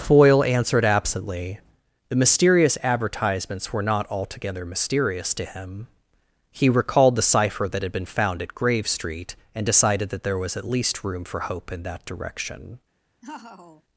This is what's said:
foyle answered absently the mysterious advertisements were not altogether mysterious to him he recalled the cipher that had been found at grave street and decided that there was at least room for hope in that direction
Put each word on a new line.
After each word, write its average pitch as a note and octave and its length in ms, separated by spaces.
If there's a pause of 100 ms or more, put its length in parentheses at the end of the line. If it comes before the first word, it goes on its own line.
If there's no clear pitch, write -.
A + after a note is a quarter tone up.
foyle C#3 420
answered B2 400
absently G2 760 (500)
the B2+ 60
mysterious E3 680
advertisements G#2+ 880
were G#2 120
not G#2 260
altogether F#2+ 560
mysterious F#2 680
to F2+ 100
him F#2+ 420 (640)
he - 200
recalled B2+ 460
the A2 60
cipher G#2+ 460
that G2 160
had F#2 80
been F#2 160
found F#2+ 340
at E2 140
grave A#2+ 320
street E2 480 (180)
and A2 120
decided G#2 440
that - 140
there G2 160
was F#2 180
at G2 80
least B2 400
room F2+ 200
for F2+ 160
hope - 300
in F2+ 120
that F2 240
direction F2+ 760 (1160)